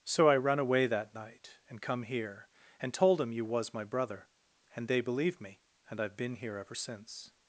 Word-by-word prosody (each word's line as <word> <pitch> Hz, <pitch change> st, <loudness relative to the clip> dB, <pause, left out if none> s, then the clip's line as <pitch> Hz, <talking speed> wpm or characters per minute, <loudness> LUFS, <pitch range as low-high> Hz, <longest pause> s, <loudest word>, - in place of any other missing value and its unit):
So 165 Hz, -2 st, +6 dB
I 140 Hz, -, +8 dB
run 140 Hz, +2 st, +3 dB
away 130 Hz, -1 st, +4 dB
that 105 Hz, -2 st, -2 dB
night, 110 Hz, +1 st, -15 dB
and 115 Hz, -5 st, -15 dB
come 125 Hz, -2 st, -3 dB
here, 110 Hz, -4 st, -6 dB, 0.3 s
and 130 Hz, -1 st, -5 dB
told 185 Hz, -3 st, +6 dB
'em 120 Hz, -5 st, -3 dB
you 115 Hz, 0 st, -3 dB
was 115 Hz, 0 st, -2 dB
my 110 Hz, -2 st, -5 dB
brother, 105 Hz, -3 st, -4 dB, 0.5 s
and 120 Hz, 0 st, -7 dB
they 125 Hz, 0 st, +3 dB
believed 145 Hz, +9 st, -1 dB
me, 95 Hz, -1 st, -16 dB, 0.3 s
and 110 Hz, -, -11 dB
I've 105 Hz, -1 st, -4 dB
been 125 Hz, 0 st, -4 dB
here 115 Hz, -4 st, -8 dB
ever 100 Hz, +4 st, -11 dB
since. 115 Hz, -3 st, -8 dB
120 Hz, 210 wpm, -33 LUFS, 110-130 Hz, 0.5 s, I